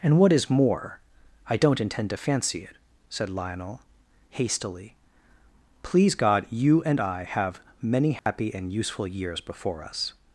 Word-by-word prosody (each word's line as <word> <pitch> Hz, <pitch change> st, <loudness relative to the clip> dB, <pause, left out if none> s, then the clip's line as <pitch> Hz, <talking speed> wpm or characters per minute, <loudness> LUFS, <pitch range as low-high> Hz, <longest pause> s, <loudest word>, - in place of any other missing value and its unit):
And 155 Hz, -3 st, +5 dB
what 190 Hz, -1 st, +8 dB
is 145 Hz, -, +3 dB
more, 130 Hz, -1 st, +2 dB, 0.5 s
I -, -, 0 dB
don't 140 Hz, -6 st, +4 dB
intend 105 Hz, 0 st, -3 dB
to -, -, -4 dB
fancy 140 Hz, -5 st, -1 dB
it," -, -, -18 dB, 0.3 s
said 105 Hz, -, -4 dB
Lionel, 90 Hz, -1 st, -8 dB, 0.5 s
hastily. 95 Hz, +2 st, -4 dB, 0.9 s
"Please 190 Hz, +2 st, +4 dB
God, 100 Hz, -2 st, +3 dB
you 145 Hz, +8 st, +4 dB
and 150 Hz, -3 st, +1 dB
I 90 Hz, -1 st, -3 dB
have 90 Hz, +1 st, -3 dB, 0.2 s
many 130 Hz, +7 st, +2 dB
happy 110 Hz, -3 st, -4 dB
and 95 Hz, -1 st, -7 dB
useful 105 Hz, 0 st, -4 dB
years 90 Hz, -2 st, -6 dB
before -, -, -8 dB
us. -, -, -4 dB
110 Hz, 150 wpm, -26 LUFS, 95-145 Hz, 0.9 s, what